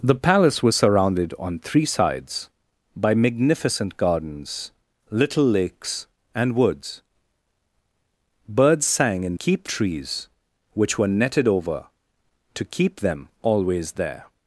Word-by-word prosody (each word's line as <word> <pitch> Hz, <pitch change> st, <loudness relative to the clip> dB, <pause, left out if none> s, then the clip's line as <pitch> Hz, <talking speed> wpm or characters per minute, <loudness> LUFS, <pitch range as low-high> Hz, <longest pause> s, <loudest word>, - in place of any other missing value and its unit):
The 135 Hz, +2 st, +5 dB
palace 170 Hz, +2 st, +4 dB
was 115 Hz, -2 st, +5 dB
surrounded 95 Hz, -5 st, +3 dB
on 90 Hz, -3 st, -6 dB
three 150 Hz, +1 st, +1 dB
sides 65 Hz, -, -2 dB, 0.5 s
by 110 Hz, 0 st, +1 dB
magnificent 120 Hz, -, +1 dB
gardens, 80 Hz, -5 st, -3 dB, 0.4 s
little 140 Hz, +7 st, +1 dB
lakes, 100 Hz, -9 st, -1 dB, 0.3 s
and 120 Hz, +2 st, -1 dB
woods. 125 Hz, -, 0 dB, 1.5 s
Birds 145 Hz, +7 st, +4 dB
sang 100 Hz, -11 st, +2 dB
in 90 Hz, -1 st, -4 dB
keep 180 Hz, -, -2 dB
trees, 80 Hz, -, -4 dB, 0.5 s
which 105 Hz, +1 st, 0 dB
were 105 Hz, -3 st, +2 dB
netted 120 Hz, +6 st, +1 dB
over 90 Hz, -3 st, 0 dB, 0.7 s
to -, -, -5 dB
keep 190 Hz, +2 st, -2 dB
them 70 Hz, -5 st, -3 dB
always 90 Hz, -7 st, 0 dB
there. -, -, -7 dB
110 Hz, 115 wpm, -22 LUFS, 90-135 Hz, 1.5 s, The